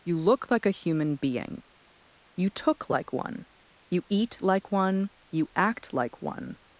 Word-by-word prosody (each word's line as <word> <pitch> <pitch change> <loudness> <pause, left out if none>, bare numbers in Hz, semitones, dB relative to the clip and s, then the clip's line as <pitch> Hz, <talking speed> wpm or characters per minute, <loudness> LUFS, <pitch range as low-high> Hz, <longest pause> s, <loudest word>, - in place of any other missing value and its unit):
"You 170 -1 0
look 210 +12 +3
like 235 -3 +3
a 200 - +6
human 155 -5 0
being. 135 -3 -3 0.7
You 185 +2 +2
took 310 +8 0
like - - -1
one. - - -5 0.4
You 180 -1 +1
eat 210 +4 +1
like 190 +2 +2
one. 195 0 +2 0.2
You 160 -1 0
act 210 +5 +1
like - - -2
one. - - -8
190 Hz, 160 wpm, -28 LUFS, 160-205 Hz, 0.7 s, a